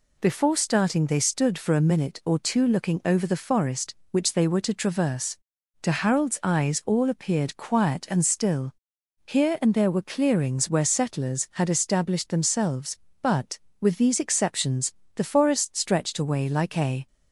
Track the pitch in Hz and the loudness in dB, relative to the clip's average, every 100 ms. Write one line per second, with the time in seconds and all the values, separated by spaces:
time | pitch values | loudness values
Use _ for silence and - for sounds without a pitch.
0 | _ _ 190 - 294 320 - 220 190 170 | _ _ -2 2 2 2 0 2 2 0
1 | 151 147 - - 262 180 - 151 160 170 | 2 0 0 0 0 0 0 2 4 2
2 | 139 - - 160 - 247 254 214 - 165 | -2 -6 -2 -2 0 0 2 2 0 -2
3 | 180 180 180 180 - 247 139 131 - - | 0 0 0 -4 0 0 0 -4 -8 -12
4 | - 185 180 - 165 185 208 202 208 180 | -4 -2 0 0 2 0 -2 -4 -2 0
5 | 160 131 - - _ _ _ _ - 151 | -2 -2 -8 -10 _ _ _ _ -4 0
6 | 202 262 294 - 190 165 143 151 - 220 | 2 2 0 -2 0 0 0 -2 -2 0
7 | 262 247 - 160 143 - - 233 185 135 | 0 -2 -2 0 0 -6 -2 2 2 0
8 | - 185 156 - 208 143 131 _ _ _ | -2 0 0 0 0 0 -4 _ _ _
9 | _ _ - 269 302 330 233 214 202 180 | _ _ -2 0 2 2 2 2 2 0
10 | - - 277 202 135 131 165 160 147 - | -4 -2 2 2 2 0 0 0 0 0
11 | 247 - 131 131 - - 180 165 - 190 | -2 -2 -4 -4 -6 -2 0 0 0 0
12 | 180 180 - 170 156 - 196 131 143 - | 0 -2 -2 -2 0 0 0 -2 -6 -14
13 | - _ 269 156 - - - _ 202 175 | -18 _ 0 0 -2 -14 -16 _ 0 2
14 | 247 254 302 - 202 - 139 127 - - | 2 2 -2 0 -2 -2 -2 -2 -4 -8
15 | - - 196 285 294 285 - - - 175 | -14 -6 0 2 4 2 -4 -6 0 0
16 | - - 147 143 135 147 170 170 139 131 | 0 -4 -2 0 0 0 0 -2 -2 -2
17 | 135 _ _ | -8 _ _